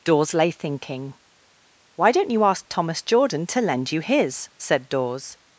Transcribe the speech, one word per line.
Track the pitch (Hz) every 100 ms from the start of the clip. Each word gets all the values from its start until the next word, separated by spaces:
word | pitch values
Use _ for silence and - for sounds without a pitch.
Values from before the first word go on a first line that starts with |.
Dawes | - 151 151
lay | 165 170
thinking. | - 160 143 - 131 135 - _ _ _ _ _ _ _
"Why | - 190
don't | 349 403
you | 226 202
ask | 185 -
Thomas | - 165 160
Jordan | - 233 277 151 170
to | 254
lend | 208 127 131
you | 156
his?" | 156 285 160 - - _
said | - 143 127
Dawes. | 135 127 131 - - _